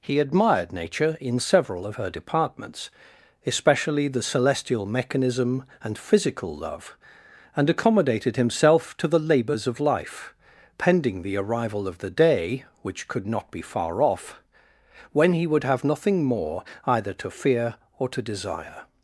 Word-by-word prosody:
He 140 +1 0
admired 180 - +3
Nature 125 - -1
in 125 -1 -2
several 125 - +2
of 105 -1 -8
her - - -5
departments, - - -4 0.6
especially 145 -2 +2
the 125 -4 -3
celestial 125 -4 +1
mechanism 130 +2 -1 0.2
and 110 0 -6
physical 210 - +1
love, - - -10 0.6
and 145 +2 +2
accommodated 165 - +3
himself 155 +7 +4
to 170 - 0
the 165 +1 +4
labours 150 -6 +1
of 125 +3 -3
life, 145 0 -2 0.4
pending 135 - +2
the 100 +2 -5
arrival 105 -1 -3
of 90 - -8
the 95 - -8
day, 145 -5 +3 0.2
which - - -8
could - - -5
not - - -4
be - - -9
far - - -4
off, - - 0 0.7
when 160 +5 +5
he 170 +1 +1
would 155 -5 +1
have 135 +1 +1
nothing 160 +4 +1
more 120 - -2 0.2
either - - +1
to - - -9
fear 120 -4 0 0.2
or 130 - -2
to 130 - -5
desire. 105 -5 -8
130 Hz, 150 wpm, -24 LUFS, 115-155 Hz, 0.7 s, when